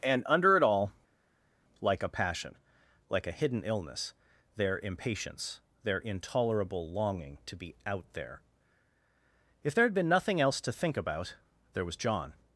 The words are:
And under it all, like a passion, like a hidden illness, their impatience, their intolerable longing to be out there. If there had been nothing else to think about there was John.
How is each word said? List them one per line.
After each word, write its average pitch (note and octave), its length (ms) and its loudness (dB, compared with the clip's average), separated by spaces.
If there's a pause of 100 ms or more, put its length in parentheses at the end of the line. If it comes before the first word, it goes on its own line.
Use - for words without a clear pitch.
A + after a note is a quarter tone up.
And C3 220 2
under F3+ 320 6
it D#3+ 60 6
all, G2+ 280 4 (880)
like G2 240 2
a F#2 60 -4
passion, - 460 -4 (540)
like F#2+ 160 -2
a F2 60 -4
hidden B2 320 -2
illness, F#2 500 -4 (420)
their F#2+ 240 0
impatience, - 800 -6 (240)
their F#2+ 140 0
intolerable G2+ 920 -2
longing F2 600 -2
to G2+ 80 -12
be E2+ 180 -10 (120)
out G2 280 -4
there. B1+ 280 -10 (1200)
If D3 100 0
there A#3 120 6
had A3 80 0
been F3+ 160 2
nothing F3+ 300 4
else C3+ 220 4
to B2 100 -2
think D#3 260 -2
about E2 380 -4 (380)
there F#2 120 -2
was F2 100 -6
John. F2+ 380 -2 (220)